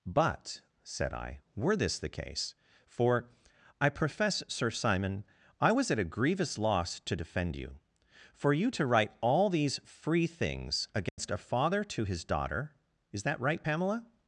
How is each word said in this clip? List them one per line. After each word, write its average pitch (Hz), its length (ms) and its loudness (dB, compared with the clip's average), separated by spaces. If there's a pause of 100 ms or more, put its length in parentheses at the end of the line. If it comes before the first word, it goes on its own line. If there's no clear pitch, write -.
"But," 113 560 0 (220)
said - 300 -4
I, 62 280 -8 (140)
"were 151 200 0
this 117 240 -2
the - 100 -6
case" - 460 -8 (320)
(for 120 420 2 (500)
I 143 100 4
profess, 170 580 -2
Sir 120 240 -2
Simon, 98 540 0 (340)
I 165 120 4
was 247 200 2
at 120 80 4
a 101 40 2
grievous 139 540 0
loss 104 440 0
to - 140 -4
defend 85 400 -2
you), 67 220 -10 (560)
"for - 180 2
you 185 200 2
to 170 160 0
write 113 240 4 (100)
all 160 280 4
these 147 360 0
free 165 400 0
things 67 680 -4
against - 360 -4
a 104 60 0
father 165 480 0
to 127 200 -2
his 92 200 -2
daughter, 80 480 -2 (400)
is 101 120 -8
that 147 160 -2
right, 147 220 0
Pamela?" 185 460 0 (200)